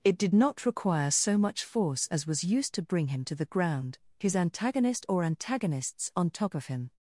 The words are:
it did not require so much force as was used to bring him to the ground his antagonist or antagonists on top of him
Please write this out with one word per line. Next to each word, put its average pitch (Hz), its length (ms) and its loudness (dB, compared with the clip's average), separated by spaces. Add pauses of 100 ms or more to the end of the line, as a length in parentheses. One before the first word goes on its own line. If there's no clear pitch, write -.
it 190 140 4
did 190 160 2
not 240 340 4
require 160 460 2
so 208 260 2
much 202 280 0
force 160 420 -2
as 147 180 -2
was 156 200 -2
used 240 300 0
to 196 60 -2
bring 160 280 -2
him 131 160 -4
to 151 100 -6
the 151 100 -2
ground 147 520 -2 (200)
his 196 160 0
antagonist 240 760 0
or 180 160 2
antagonists 165 920 -4
on 175 140 2
top - 260 -4
of 143 120 -6
him 123 240 -6 (220)